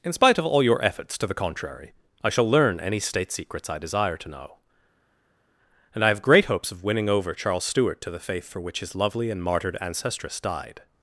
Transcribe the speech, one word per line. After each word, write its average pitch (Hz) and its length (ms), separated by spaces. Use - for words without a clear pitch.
In 175 100
spite 254 260
of 160 80
all 143 160
your 117 200
efforts - 360
to 110 80
the 92 80
contrary, 76 560
I 110 80
shall 113 180
learn 120 300
any 98 200
state 95 320
secrets - 380
I 78 80
desire 85 400
to - 120
know, 67 260
and 107 120
I 110 40
have 104 140
great 156 220
hopes - 260
of 90 140
winning 107 240
over 95 240
Charles 90 320
Stuart 110 380
to 90 100
the 85 80
faith 90 280
for - 120
which 87 200
his - 140
lovely 104 380
and 92 100
martyred 87 400
ancestress - 580
died. 78 440